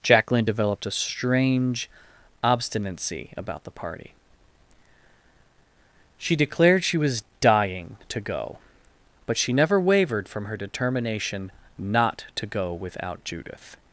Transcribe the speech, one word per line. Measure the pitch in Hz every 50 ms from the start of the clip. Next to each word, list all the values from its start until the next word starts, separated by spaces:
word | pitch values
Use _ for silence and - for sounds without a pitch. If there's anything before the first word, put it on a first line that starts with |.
| -
Jacqueline | - 120 110 - - 127 120 110
developed | 110 104 113 107 104 101 - -
a | 101
strange | - - - - - - - 123 127 127 131 131 131 127 127 127 123 123 - - - - - - - - _ _ _ _ -
obstinacy | 120 123 123 - - - 110 101 95 90 80 - - 87 69 62 - -
about | - 90 - 82 76 _
the | -
party. | - - - 85 82 - - - - _ _ _ - _ _ _ _ _ _ _ _ _ _ _ _ _ _ _ _ _ _ _ _ _ _ _ _ _ _ _ _ _ _ _ _ _ _ _ _
She | _ - - 170
declared | 147 151 135 - - 165 175 185 190 170
she | - -
was | 165 151 143 127 110 - _ _ _
dying | - 120 107 107 104 95 92 92 85 - 107 - - -
to | - 120
go, | 104 - 90 67 55 - - - _ _ _ _ _ _ _ _ _ _ _ _ _
but | - 117
she | - - - 123
never | 135 151 160 202 196
wavered | 180 185 196 196 185 147 117 104 92
from | - - 107 104
her | 101 107
determination | 95 101 98 - - 127 127 131 127 117 117 110 107 - - - 98 95 95 - - - - _
not | - 95 98 107 117 117 113 - - - - _
to | - -
go | 101 - 104 92 87 87
without | 85 95 90 - - 90 90 87 87 _
Judith. | - 85 82 - - - - - - - _ _ _